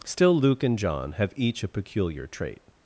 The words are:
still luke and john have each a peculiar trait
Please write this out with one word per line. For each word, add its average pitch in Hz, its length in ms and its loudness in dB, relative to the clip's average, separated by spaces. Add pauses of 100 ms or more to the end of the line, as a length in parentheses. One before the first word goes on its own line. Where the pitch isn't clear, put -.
still 180 320 4
luke 135 280 2
and 120 160 2
john 76 340 -4
have 98 220 0
each 117 280 -2
a 104 40 -6
peculiar 87 580 -4
trait - 380 -10 (220)